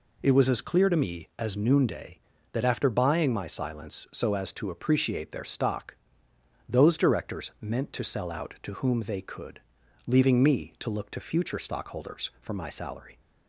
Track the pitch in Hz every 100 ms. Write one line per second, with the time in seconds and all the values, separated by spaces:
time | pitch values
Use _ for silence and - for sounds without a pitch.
0 | _ _ 147 131 127 123 - 175 196 170
1 | 101 85 - - 110 98 107 139 120 76
2 | - - _ _ _ 113 123 120 135 110
3 | 131 165 147 110 85 - 80 78 76 -
4 | - - 113 101 95 - 101 87 - 151
5 | - 85 78 - - - 123 - - _
6 | _ _ _ _ _ _ - 123 151 165
7 | 170 98 - - - _ 107 120 143 -
8 | - 110 87 85 - - - - 131 120
9 | 107 95 - - 71 - _ _ _ _
10 | - 127 131 123 143 117 78 _ - 104
11 | - - - 165 - 101 - 69 - 80
12 | 78 - - _ - 101 78 - 78 65
13 | - - _ _